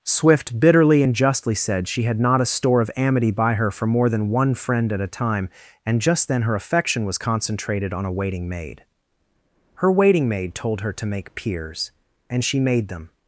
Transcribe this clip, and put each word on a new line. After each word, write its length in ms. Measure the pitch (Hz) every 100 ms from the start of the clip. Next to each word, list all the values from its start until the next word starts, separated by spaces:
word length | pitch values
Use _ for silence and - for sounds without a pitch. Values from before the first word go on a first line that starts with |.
Swift 560 | - - 156 151 - 117
bitterly 440 | 156 165 156 151
and 120 | 135
justly 420 | 117 135 131 -
said 340 | 107 - 95 92
"she 140 | -
had 180 | 113 110
not 200 | 123 127
a 40 |
store 360 | 123 - 135 123
of 100 | 110
amity 380 | - 135 131 113
by 220 | 101 113
her 140 | 110 110
for 160 | -
more 240 | 110 117 123
than 200 | 110 104
one 260 | 120 135
friend 380 | 123 - 120 113
at 80 | 101
a 80 | 98
time," 400 | - 117 104 95 - - _
and 160 | - 117
just 280 | 156 170 -
then 140 | 127
her 120 | 113
affection 500 | 104 - 170 - 120
was 140 | 104 90
concentrated 760 | 117 113 - 107 - 101 98
on 120 | 90
a 80 | 98
waiting 340 | 92 98 92 87
maid. 380 | 87 78 - _ _ _ _ _ _ _ _ _
Her 160 | - 185
waiting 380 | 185 196 180 127
maid 260 | 101 92
told 260 | - 117 107
her 120 | 104
to 140 | - 107
make 280 | 101 -
peers, 560 | - 113 87 80 80 - _ _ _ _
and 140 | 123
she 160 | 120 135
made 260 | 131 120 101
them. 220 | 87 80 _